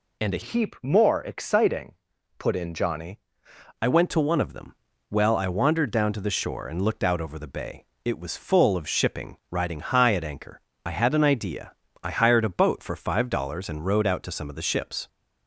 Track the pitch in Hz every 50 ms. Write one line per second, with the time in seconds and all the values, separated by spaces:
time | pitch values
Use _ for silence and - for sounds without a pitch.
0 | _ _ _ _ 107 101 92 87 - - - 240 226 - - - - 135 151 208
1 | 226 156 101 90 - - - - - - - 214 240 - 95 78 64 - - _
2 | _ _ _ _ _ _ _ _ - 120 95 92 87 85 82 - 101 87 80 78
3 | 80 87 101 _ _ _ _ _ _ - - - - - _ _ 113 123 135 165
4 | 180 170 - 165 147 147 170 156 110 67 64 - - - - _ _ _ _ _
5 | _ _ 101 107 104 110 113 85 95 95 90 95 120 147 160 165 151 113 98 113
6 | 107 107 101 104 92 104 - - - 87 65 53 50 62 80 87 95 107 107 _
7 | - 90 90 82 82 76 73 76 73 71 - 78 60 55 - - _ _ _ _
8 | _ 120 117 76 87 87 - - - - 190 185 147 110 95 90 78 - - -
9 | - - _ - 55 52 - _ _ _ - 87 87 82 85 76 - - 131 127
10 | 123 120 104 90 78 76 73 69 - - - - _ _ _ _ _ 87 82 85
11 | 113 127 147 156 151 147 143 113 104 92 69 52 - - _ _ _ _ _ _
12 | - 87 - - 113 117 120 117 110 104 90 - - 98 - - - - 85 -
13 | - - 85 104 123 123 - 69 69 69 73 87 95 - 78 76 80 95 101 107
14 | 101 98 92 80 - 87 - - 78 71 71 78 - - - - - _ - -
15 | - _ _ _ _ _ _ _ _